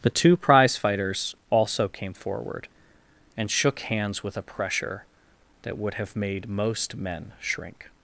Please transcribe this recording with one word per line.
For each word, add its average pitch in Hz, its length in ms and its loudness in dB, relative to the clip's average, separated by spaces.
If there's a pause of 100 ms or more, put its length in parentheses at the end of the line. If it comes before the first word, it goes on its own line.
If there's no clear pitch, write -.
The 120 60 4
two 175 260 6
prize 131 420 6
fighters 98 580 -2 (160)
also 110 360 2
came 95 280 -10
forward, - 520 -8 (680)
and 107 140 -4
shook - 300 2
hands 104 440 -4
with 104 140 -6
a 98 40 -6
pressure - 640 -6 (600)
that - 140 -6
would 104 160 -2
have - 220 -6
made 101 320 -4
most 107 480 -2
men 92 420 -8
shrink. - 520 -10 (140)